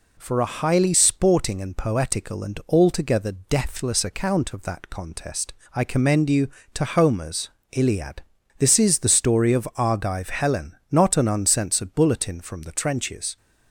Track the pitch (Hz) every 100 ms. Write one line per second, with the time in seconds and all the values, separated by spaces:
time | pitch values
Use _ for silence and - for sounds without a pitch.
0 | _ _ - 123 117 - 156 175 185 175
1 | - - 190 170 - 95 95 92 113 113
2 | 131 107 - 98 101 101 - 160 180 -
3 | 135 113 104 95 - 143 - - 127 117
4 | - - 190 190 127 95 - 90 - -
5 | 85 - - - - - - 123 123 131
6 | 135 151 147 143 135 - _ - 143 -
7 | 160 101 80 - - _ _ 131 131 101
8 | 69 - - _ _ - 135 - 214 165
9 | 120 - 127 113 117 123 113 - 117 110
10 | 101 92 92 - 143 117 76 - _ 147
11 | 190 - 117 104 98 - 98 - 95 -
12 | 160 120 - 87 - 90 80 - 151 135
13 | - - - - _ _ _